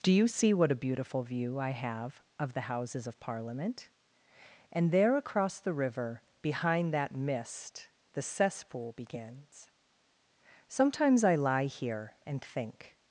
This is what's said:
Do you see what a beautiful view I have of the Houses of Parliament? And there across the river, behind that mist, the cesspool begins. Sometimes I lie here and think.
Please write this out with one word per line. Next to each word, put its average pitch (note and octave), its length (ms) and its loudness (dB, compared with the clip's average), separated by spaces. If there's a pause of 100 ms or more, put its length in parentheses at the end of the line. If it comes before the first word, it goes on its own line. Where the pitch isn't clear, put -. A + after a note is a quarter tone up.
Do F#3 80 6
you G3+ 160 8
see A3+ 240 4
what E3+ 200 6
a C3 140 -2
beautiful C3 360 -2
view B2 380 -4
I C3+ 100 -2
have A#2+ 540 -6 (160)
of C3+ 160 -4
the C3 60 -2
Houses B2 440 -4
of A#2+ 140 -10
Parliament? B2 720 -6 (800)
And E3+ 200 2
there G3+ 240 4
across G3+ 440 -2
the F#3 140 -4
river, B2 500 -4 (180)
behind E3 500 0
that D3 240 -2
mist, - 720 -6 (240)
the C#3 100 -4
cesspool B2 680 -4
begins. B2 760 -14 (1000)
Sometimes C4+ 560 4
I F3+ 120 6
lie C3+ 300 2
here A2 500 -6 (100)
and C#3+ 160 -6
think. - 560 -10 (120)